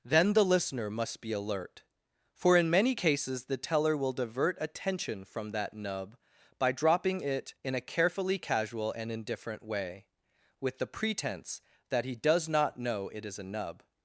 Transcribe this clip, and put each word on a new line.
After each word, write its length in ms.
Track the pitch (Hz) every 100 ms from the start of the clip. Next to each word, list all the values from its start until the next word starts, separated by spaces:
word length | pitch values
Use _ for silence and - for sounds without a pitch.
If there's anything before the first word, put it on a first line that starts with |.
Then 300 | 123 151 190
the 120 | 208
listener 440 | 196 180 - 131 107
must 320 | 110 113 -
be 100 | 113
alert, 520 | 104 104 98 90 - _ _ _ _ _
for 240 | _ 180 175
in 120 | 165
many 240 | 170 240
cases 520 | 254 170 143 - 131
the 120 | - 131
teller 400 | - 156 156 151
will 160 | 135
divert 440 | 131 117 120 160 180
attention 640 | 160 - 190 185 - 101
from 240 | 95 117 107
that 240 | 107 104
nub 420 | 107 104 95 95 110 _ _ _ _
by 140 | 127
dropping 520 | 127 156 175 185 185
it 320 | 139 135 - -
in 100 | 135
a 80 | 131
carefully 560 | - - 170 196 185 190
casual 560 | - 120 110 117 107 113
and 140 | 113
indifferent 520 | 113 107 110 - 107
way, 460 | 107 104 92 95 _ _ _ _ _ _
with 180 | 131 -
the 80 | 127
pretense 760 | - 220 - 123 92 - - _ _ _
that 140 | 123
he 120 | 123 117
does 320 | 151 170 156
not 300 | 156 151 -
know 300 | 123 107 98
it 140 | 107
is 140 | 104 98
a 60 |
nub. 400 | 95 107 90 87 _ _